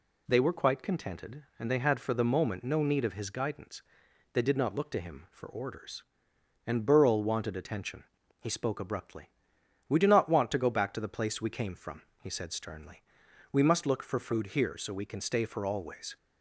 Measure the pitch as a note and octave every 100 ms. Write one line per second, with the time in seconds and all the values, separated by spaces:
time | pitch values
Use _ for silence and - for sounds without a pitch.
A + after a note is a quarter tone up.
0 | _ _ - B2 C#3+ E3+ C3+ C3 - F3+
1 | - F#2+ - D3 - _ A2+ B2+ C#3+ C3+
2 | - A#2 A#2+ C3+ C3+ F#2 B2 D#3 D3 C#3+
3 | A#2 - G2 - C#3 D3 - - _ _
4 | _ _ _ B2+ A#2+ C3+ A#2 G#2 D3 A2
5 | E2+ D2 F2 - - - C3 - - -
6 | _ _ _ _ _ _ - A#2+ A2 D3+
7 | C#3 G#2+ G#2 A2 G#2 F#2 - G#2+ F#2+ D2+
8 | - _ _ _ A#2 - A#2 G2+ F#2+ G2+
9 | - - - _ _ _ _ _ _ D3+
10 | G3 G3+ D#3 D#3+ A#2 C#3 B2+ A2 G2+ -
11 | G#2+ - A2 - A2 - G#2 F2 - D2+
12 | _ _ F#2+ - F2 - - D#2 D#2 -
13 | _ _ _ - - C#3 D3 E3+ C#3 C3
14 | - B2+ - A#2 G2 D3+ G#2 - - G2
15 | G#2 G2+ - A#2+ A2 A2 G2 G2+ D#2 -
16 | - - _ _